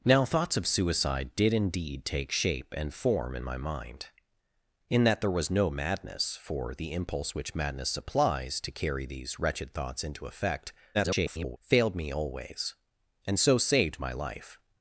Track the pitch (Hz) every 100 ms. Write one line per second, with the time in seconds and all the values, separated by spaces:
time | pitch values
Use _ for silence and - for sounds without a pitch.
0 | 120 135 131 160 170 127 87 - 87 80
1 | 73 67 67 - 107 110 101 90 80 69
2 | - 73 69 - 92 65 - - 76 -
3 | 131 98 62 64 64 64 73 73 55 64
4 | - _ _ _ _ _ _ _ _ 120
5 | 117 107 104 87 80 95 92 69 73 95
6 | - - - - - 71 60 64 80 85
7 | 87 73 71 76 71 80 73 67 65 -
8 | - 139 143 67 65 - - - 80 67
9 | 65 67 64 - 80 - 71 - 65 65
10 | 78 71 62 - 98 71 - - _ 107
11 | 92 92 80 - 65 62 - 127 113 90
12 | 76 71 73 65 62 - - - _ _
13 | _ _ - 98 - 123 - 139 85 -
14 | 65 64 73 - - - _ _